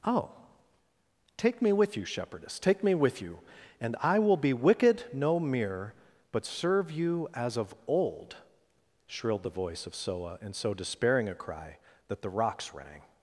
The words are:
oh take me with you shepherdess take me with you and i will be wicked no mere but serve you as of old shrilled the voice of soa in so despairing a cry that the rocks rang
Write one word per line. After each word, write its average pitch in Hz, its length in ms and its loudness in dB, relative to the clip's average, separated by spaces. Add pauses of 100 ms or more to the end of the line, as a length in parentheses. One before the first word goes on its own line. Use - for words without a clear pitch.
oh 214 280 0 (1040)
take 247 240 0
me 208 120 4
with 202 240 2
you 98 80 -4
shepherdess - 540 -8
take 196 240 4
me 190 120 4
with 143 260 2
you 85 180 -10 (400)
and 117 220 -2
i 180 180 4
will 208 180 6
be 139 160 2
wicked 220 600 6
no 147 260 0
mere 110 540 -2 (380)
but 113 140 -2
serve 180 460 0
you 170 420 -2
as 120 240 -2
of 107 180 -4 (120)
old 139 500 -2 (720)
shrilled 107 360 -2
the 95 60 -4
voice 87 360 -4
of 87 100 -12
soa 87 460 -6
in 101 120 -10
so 104 200 -2
despairing 113 560 0
a 90 60 -6
cry 78 420 -12 (300)
that - 140 -6
the 104 80 -6
rocks 107 440 -2
rang 73 280 -16 (220)